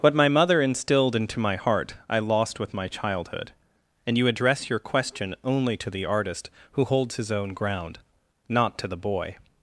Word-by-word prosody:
What 150 0 +7
my 145 -1 +7
mother 165 +2 +6
instilled 130 -1 +3
into 115 +1 -2
my 105 -4 0
heart 95 - 0
I 110 0 +2
lost 110 +1 0
with - - -5
my 95 -3 -4
childhood, 95 -3 -5 0.6
and 120 0 +1
you 125 0 +4
address 125 +3 +2
your 110 - +1
question 110 -6 -2
only 130 -4 +1
to - - -7
the 95 -1 -5
artist 105 -4 -2 0.2
who 135 - +2
holds 130 -2 0
his 110 -3 -4
own 100 -2 -3
ground, 95 -5 -5 0.5
not 120 -3 +2
to - - -4
the 90 -2 -7
boy. 100 +2 -4
115 Hz, 185 wpm, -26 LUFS, 100-130 Hz, 0.6 s, What